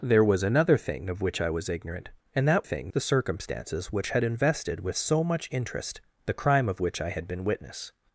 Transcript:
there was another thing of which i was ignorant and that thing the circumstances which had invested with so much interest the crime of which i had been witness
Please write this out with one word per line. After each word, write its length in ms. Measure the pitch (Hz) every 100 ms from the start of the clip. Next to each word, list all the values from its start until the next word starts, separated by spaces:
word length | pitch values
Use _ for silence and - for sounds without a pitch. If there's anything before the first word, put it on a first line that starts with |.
there 200 | 127 110
was 180 | 107 95
another 360 | 98 131 175 139
thing 320 | - 73 92
of 120 | 90
which 180 | 95 -
i 120 | 85
was 180 | 82 80
ignorant 400 | 85 85 85 - - _
and 140 | 135 139
that 180 | 180
thing 320 | - 73 92
the 100 | 135
circumstances 920 | - 135 107 87 - 60 - 78 -
which 180 | 101 -
had 140 | 123
invested 560 | 117 117 143 156 - 85
with 160 | 92 -
so 260 | - 156
much 240 | 170 165 -
interest 500 | 131 117 - - - _ _
the 80 | -
crime 360 | - 143 139 120
of 120 | 92
which 200 | 87 -
i 100 | 85
had 160 | 87 90
been 180 | 90
witness 480 | 92 - 65 - - _ _